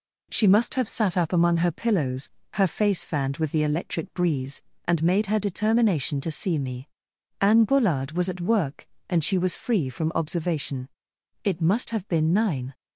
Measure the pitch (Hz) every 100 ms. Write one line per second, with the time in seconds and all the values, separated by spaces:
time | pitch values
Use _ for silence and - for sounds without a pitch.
0 | _ _ _ - 202 202 233 - 240 -
1 | 202 185 165 170 175 170 175 - 233 196
2 | 131 131 - - _ - 190 - 208 190
3 | - 151 135 139 156 156 151 147 - -
4 | - - 180 139 131 - _ - - 170
5 | 165 190 202 214 196 - 214 226 226 156
6 | - 143 160 - 190 156 131 127 - _
7 | _ _ _ _ 196 226 220 269 220 139
8 | 135 160 180 180 175 226 139 - - -
9 | - 170 - 185 180 - - 220 131 -
10 | 160 165 151 170 165 156 - 131 127 _
11 | _ _ _ _ 202 165 165 220 - 226
12 | - 165 156 190 226 135 127 - _